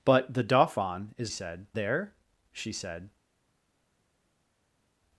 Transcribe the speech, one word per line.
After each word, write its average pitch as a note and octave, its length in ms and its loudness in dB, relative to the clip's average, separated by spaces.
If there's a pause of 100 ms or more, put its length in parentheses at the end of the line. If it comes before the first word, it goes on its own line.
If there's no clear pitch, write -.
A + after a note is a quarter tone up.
"But C3 300 4
the B2+ 80 0
Dauphin G#2+ 760 2
is A2+ 120 -6
said F#2 480 -10
there?" B2+ 380 -2 (400)
she - 180 -8
said. F#2 400 -10 (2000)